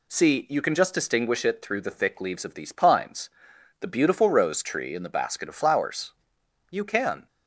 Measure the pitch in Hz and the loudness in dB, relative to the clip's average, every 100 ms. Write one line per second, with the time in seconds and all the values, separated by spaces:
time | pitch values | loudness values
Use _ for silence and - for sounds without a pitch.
0 | _ - 165 135 - 143 139 156 185 175 | _ 2 4 4 -2 -4 0 2 2 0
1 | - 117 117 120 117 113 - 101 98 - | 0 0 0 0 0 -2 -6 -6 -6 -2
2 | 98 - 95 90 92 - 76 - 175 117 | -2 -2 -8 -6 -10 -10 -14 2 4 4
3 | - - - _ - - _ _ 98 107 | 0 -14 -16 _ -20 -20 _ _ -8 0
4 | 156 185 214 139 85 76 - 80 65 85 | 2 4 4 6 4 0 -6 -6 -6 -8
5 | 87 71 64 - 78 - 151 143 64 - | -6 -4 -4 -8 -12 -2 0 2 -2 -8
6 | - _ _ _ _ _ _ 185 208 220 | -14 _ _ _ _ _ _ -8 -2 0
7 | 240 82 _ _ | 0 -6 _ _